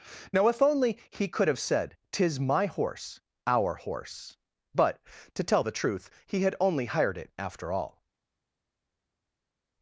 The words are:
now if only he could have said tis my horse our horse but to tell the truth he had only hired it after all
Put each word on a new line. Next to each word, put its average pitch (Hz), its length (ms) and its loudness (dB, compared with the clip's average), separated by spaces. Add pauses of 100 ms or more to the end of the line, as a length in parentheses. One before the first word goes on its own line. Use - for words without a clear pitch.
(320)
now 196 140 4
if 233 160 4
only 277 340 2 (140)
he 202 160 -2
could 180 200 2
have 139 120 0
said 110 360 -2 (160)
tis 165 280 0
my 139 260 2
horse - 560 -6 (240)
our 107 300 2
horse - 600 -10 (380)
but 135 260 2 (360)
to 196 80 -4
tell 175 200 2
the 110 140 -2
truth - 340 -2 (160)
he 190 180 -2
had 190 140 0
only 165 280 0
hired 110 320 0
it - 200 -12
after 90 320 -8
all 92 320 -4 (1800)